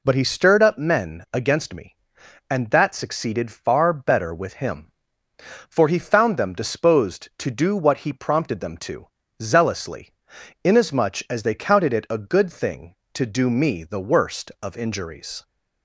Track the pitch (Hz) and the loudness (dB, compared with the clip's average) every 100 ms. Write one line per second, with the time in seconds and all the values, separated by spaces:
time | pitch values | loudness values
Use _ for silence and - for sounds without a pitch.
0 | - 131 127 - 185 208 214 - 156 151 | 0 0 -2 2 4 6 4 2 -2 -2
1 | 87 85 - 123 123 151 - 85 67 _ | -2 -12 -8 -4 0 -2 -4 -14 -16 _
2 | _ _ - _ _ 131 113 156 196 - | _ _ -20 _ _ -4 2 2 2 -2
3 | 123 - 120 110 117 - - 131 170 156 | -10 -6 -4 -4 -6 -4 0 2 2 -2
4 | - 120 85 85 95 - 127 78 78 _ | 0 0 -2 -8 -12 -8 -8 -8 -14 _
5 | _ _ _ _ - - - - 151 175 | _ _ _ _ -20 -20 -6 2 2 2
6 | - 208 233 165 95 92 113 - 170 156 | 2 4 4 0 -4 -4 -8 0 4 4
7 | 101 - - - 139 110 170 208 151 135 | 2 -6 -20 -8 -8 -2 -2 2 2 2
8 | 147 139 - 151 156 101 90 82 - 67 | -6 -8 -2 -2 -2 -6 -6 -10 -12 -12
9 | - _ _ _ 110 165 156 - - 69 | -14 _ _ _ 0 2 2 -2 -10 -14
10 | - _ _ - - _ 170 233 190 139 | -16 _ _ -20 -20 _ 4 4 4 0
11 | 101 - - 120 110 107 - 202 160 113 | -2 -4 -8 -4 -4 -4 2 2 4 -2
12 | - 113 101 180 190 - 110 69 82 _ | -4 -10 0 0 0 -2 -6 -6 -18 _
13 | _ - 120 110 127 120 156 87 80 104 | _ -6 -4 0 0 2 0 -2 -8 -10
14 | 98 160 92 - - - 101 120 113 101 | 0 0 0 -8 -14 -12 -12 -6 -6 -6
15 | 85 85 - - _ _ _ _ | -10 -12 -14 -16 _ _ _ _